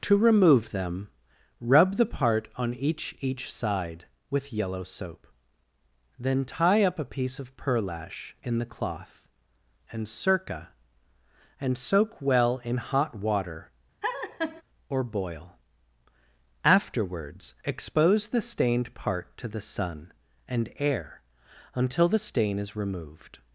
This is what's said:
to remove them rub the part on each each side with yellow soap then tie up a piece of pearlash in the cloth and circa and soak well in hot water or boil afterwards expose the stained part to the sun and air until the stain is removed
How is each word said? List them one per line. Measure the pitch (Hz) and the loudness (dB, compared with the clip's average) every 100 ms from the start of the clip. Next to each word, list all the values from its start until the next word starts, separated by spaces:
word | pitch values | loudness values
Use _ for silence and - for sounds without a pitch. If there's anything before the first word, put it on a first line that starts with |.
to | - 202 | 4 4
remove | 226 220 180 131 - | 6 8 8 6 4
them | 98 90 90 101 _ _ _ _ _ | -4 -4 -6 -8 _ _ _ _ _
rub | 120 139 190 190 | 4 6 6 2
the | 233 | 0
part | - 127 110 - | 2 0 0 -2
on | - 120 | -6 -4
each | 120 143 160 - - | -2 -4 -4 -8 -6
each | 131 131 - | -6 -4 -8
side | - 110 98 87 85 - _ _ | -4 -2 -2 -4 -8 -16 _ _
with | 139 135 | -4 -2
yellow | 107 95 95 | -4 -2 -4
soap | 92 - 90 - _ _ _ _ _ _ _ _ _ - | -8 -8 -8 -10 _ _ _ _ _ _ _ _ _ -6
then | 127 135 | 0 0
tie | 131 - 170 214 | -2 2 4 4
up | 196 170 | 2 0
a | |
piece | 135 - 131 - | -8 -4 -4 -4
of | 131 | -10
pearlash | - - 123 98 82 82 - - - | -6 0 0 0 -6 -10 -12 -16 -12
in | 123 117 | -4 -4
the | |
cloth | 120 - 101 82 92 - _ _ _ _ _ _ _ | -4 -4 -4 -4 -12 -20 _ _ _ _ _ _ _
and | 113 107 | -8 -6
circa | - 190 185 - 80 78 _ _ _ _ _ _ _ _ _ | -2 0 0 -2 -10 -10 _ _ _ _ _ _ _ _ _
and | 135 127 | -4 -2
soak | - 196 220 - | 2 2 2 0
well | 139 127 120 123 | 2 4 4 0
in | 120 120 | -2 -4
hot | - 135 151 | 0 0 0
water | 101 104 104 87 80 - _ _ _ 453 523 466 - 320 - _ _ _ | -2 0 0 0 -10 -14 _ _ _ -6 -4 -10 -6 -6 -6 _ _ _
or | 135 | -4
boil | 127 104 90 80 87 - _ _ _ _ _ _ _ _ _ _ 147 | -2 -4 -4 -8 -14 -20 _ _ _ _ _ _ _ _ _ _ 4
afterwards | 190 - 127 95 87 73 85 - - | 4 2 -4 -2 -4 -8 -12 -16 -8
expose | - 131 - - 165 208 - | -8 -6 -2 4 4 4 2
the | 240 | -2
stained | - - 123 120 120 | -2 0 2 2 -2
part | - 117 95 - - | -4 -4 -4 -6 -10
to | 110 | -8
the | 107 | -6
sun | - - 90 80 82 _ _ _ - | -4 -4 -4 -6 -14 _ _ _ -4
and | 123 113 - | -2 -2 -2
air | 143 117 78 - _ _ _ - - 123 | -2 -2 -6 -18 _ _ _ -20 -10 -2
until | 127 165 170 | 0 2 2
the | 208 | 2
stain | - - 107 101 | 0 0 0 0
is | 101 | -4
removed | 107 101 92 76 80 - - _ | -4 -4 -4 -8 -14 -20 -20 _